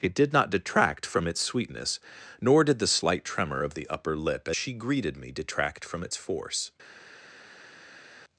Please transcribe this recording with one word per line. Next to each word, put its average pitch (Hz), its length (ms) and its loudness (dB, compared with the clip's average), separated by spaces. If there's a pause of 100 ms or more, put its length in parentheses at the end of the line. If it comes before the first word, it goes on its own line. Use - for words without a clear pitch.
It 180 140 -2
did 143 180 4
not 147 160 4
detract 95 560 2
from 85 220 0
its 82 120 -2
sweetness, - 600 -4 (420)
nor 139 220 8
did 147 160 4
the 98 80 2
slight 82 360 2
tremor 71 400 -2
of 73 120 -2
the 80 140 -8
upper 78 280 -4
lip 78 320 -2
as 80 100 -2
she 127 200 -4
greeted 117 440 -2
me 64 140 -14
detract 73 540 -6
from 85 180 -8
its - 140 -8
force. - 560 -6 (1700)